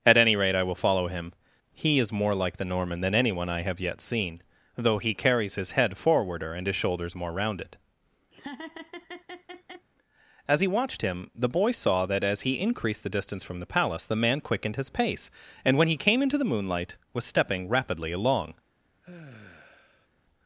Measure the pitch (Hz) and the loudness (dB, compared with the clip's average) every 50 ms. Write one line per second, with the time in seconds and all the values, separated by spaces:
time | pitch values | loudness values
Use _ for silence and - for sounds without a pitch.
0 | _ 120 117 120 117 113 107 101 98 95 95 92 92 92 90 - - 104 95 92 | _ 8 8 8 8 6 4 4 2 2 2 2 2 0 -2 0 2 2 4 4
1 | 90 90 90 87 85 87 - _ _ _ _ _ _ _ _ - - 156 151 139 | 2 0 -2 -6 -6 -8 -12 _ _ _ _ _ _ _ _ -4 0 2 2 2
2 | 120 101 110 104 104 104 101 95 92 90 - - 95 92 90 92 90 87 87 85 | 2 0 0 0 2 2 2 2 0 -2 -2 -4 -4 -2 0 -2 0 -2 -2 -2
3 | 90 95 101 117 127 117 95 87 87 90 87 85 87 98 90 90 90 85 - - | 0 2 2 4 2 2 0 0 -2 -2 -2 -2 -2 -2 -4 -2 -4 -4 -4 -4
4 | - - 120 113 101 87 82 85 - _ _ _ _ _ _ - 117 117 110 101 | -4 -2 -2 -2 -2 -4 -6 -12 -20 _ _ _ _ _ _ 0 2 2 2 4
5 | - 113 104 - - 131 123 120 107 98 - 104 92 - - 139 123 101 - - | 0 -2 -4 2 2 2 4 4 0 -2 -4 -4 -4 -2 2 2 2 2 0 0
6 | - 160 165 135 104 90 85 82 82 80 82 90 92 98 95 - - 98 90 87 | 2 2 2 4 2 -2 -4 -4 -6 -6 -6 -4 -2 -2 -2 0 0 0 0 0
7 | 87 85 - 90 87 85 85 95 104 110 101 87 - - - - _ _ _ _ | -4 -6 -6 -6 -6 -4 -2 -2 -2 -2 -2 -4 -8 -12 -14 -20 _ _ _ _
8 | _ _ _ _ _ _ _ - - 285 277 233 320 311 - 320 320 _ - 349 | _ _ _ _ _ _ _ -14 -12 -12 -12 -12 -14 -14 -14 -16 -16 _ -16 -18
9 | - _ 359 349 _ - 359 359 _ - 359 359 _ - 359 359 _ _ _ _ | -14 _ -18 -16 _ -18 -18 -18 _ -18 -18 -18 _ -20 -20 -20 _ _ _ _
10 | _ _ _ _ _ _ _ _ _ - 143 151 190 190 185 226 262 - - - | _ _ _ _ _ _ _ _ _ 0 2 2 2 2 2 0 0 -2 -4 -2
11 | - 98 90 90 95 - _ - 123 123 127 175 202 240 240 - - 110 95 92 | -2 -2 -2 -2 -8 -10 _ -2 -2 0 2 2 2 2 0 0 2 2 4 4
12 | 92 92 98 98 101 101 101 - - 131 135 - 185 226 240 - - 113 104 - | 2 2 0 0 2 0 0 0 0 -2 -2 0 -2 -2 -2 0 -2 -2 -2 -2
13 | - - - 101 - - 104 92 - - 90 90 87 - - 180 165 110 82 82 | -6 -4 -2 -2 -4 -4 -8 -10 -8 -8 -8 -8 -8 -2 0 0 0 0 -2 -6
14 | - - 110 110 117 117 127 156 - - 113 - - 110 107 - 135 - - - | -4 -2 0 2 2 2 0 0 -2 -2 -4 -2 -2 -4 -4 -4 -8 -4 -2 -2
15 | 240 190 - - - - _ - - - - - - 139 135 139 165 160 160 143 | 0 0 -2 -6 -8 -12 _ -18 -20 -20 -20 -2 0 2 4 4 4 2 2 0
16 | - 208 220 254 277 269 277 277 285 196 123 104 98 92 90 87 87 - - _ | 2 2 2 4 2 2 2 0 2 2 0 0 0 0 -2 -2 -4 -6 -10 _
17 | _ _ _ 120 - - - 160 151 - 101 92 92 90 117 127 127 - 92 80 | _ _ _ -6 -6 0 0 0 2 2 -2 -4 -2 0 0 -2 0 -2 -6 -4
18 | 80 80 85 90 107 131 135 107 78 78 - _ _ _ _ _ _ _ _ _ | -4 -4 -4 0 2 2 2 2 -2 -6 -12 _ _ _ _ _ _ _ _ _
19 | _ 180 175 170 160 139 120 110 104 95 95 107 - - - - _ _ _ _ | _ -20 -18 -18 -18 -18 -18 -20 -20 -20 -20 -20 -20 -20 -20 -20 _ _ _ _
20 | _ _ _ _ _ _ _ _ _ | _ _ _ _ _ _ _ _ _